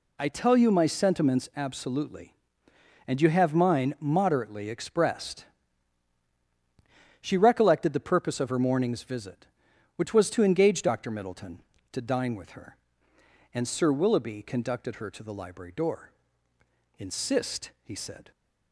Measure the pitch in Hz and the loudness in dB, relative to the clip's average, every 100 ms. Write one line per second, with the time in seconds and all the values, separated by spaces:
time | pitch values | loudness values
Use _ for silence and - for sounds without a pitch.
0 | _ - 143 - 240 247 233 185 160 - | _ -6 -6 0 4 6 6 4 2 2
1 | 196 175 147 127 - - 139 - 139 131 | 0 2 2 0 -4 -10 -8 -8 -6 -6
2 | 147 92 87 _ _ _ _ _ _ _ | -6 -12 -18 _ _ _ _ _ _ _
3 | - 131 165 170 170 160 185 151 131 - | -6 2 4 4 4 4 4 4 0 -4
4 | 147 160 196 143 107 104 104 117 - - | 0 2 2 0 -2 -10 -10 -10 -6 0
5 | 151 - - - - _ _ _ _ _ | 0 0 -12 -14 -20 _ _ _ _ _
6 | _ _ _ _ _ _ _ _ _ _ | _ _ _ _ _ _ _ _ _ _
7 | _ _ - 190 220 240 208 156 165 139 | _ _ -2 4 6 6 4 4 2 -2
8 | - 175 - - 131 127 127 131 123 117 | 0 0 0 -4 -2 0 2 2 -2 -6
9 | - 127 98 - _ _ _ _ _ - | -8 -10 -10 -18 _ _ _ _ _ -8
10 | 175 220 196 - 202 180 202 180 - 113 | 2 4 4 2 4 6 4 4 -2 -4
11 | 123 107 95 90 90 87 _ _ _ 131 | -6 -8 -8 -12 -14 -16 _ _ _ -12
12 | 117 127 127 110 82 - - _ _ _ | -4 -2 -2 -6 -10 -20 -20 _ _ _
13 | _ _ _ _ _ 117 120 - 165 139 | _ _ _ _ _ -8 -6 0 0 2
14 | 196 196 120 104 - 127 120 123 127 - | 2 0 -2 -12 -6 -6 -4 -6 -8 -10
15 | 104 - 107 101 90 92 90 90 160 - | -14 -14 -12 -12 -12 -14 -14 -6 -6 -6
16 | - _ _ _ _ _ _ _ _ _ | -14 _ _ _ _ _ _ _ _ _
17 | 95 - - 269 - - - _ - 101 | -12 -8 -2 -2 -4 -12 -14 _ -14 -12
18 | - - - _ _ _ _ | -12 -16 -20 _ _ _ _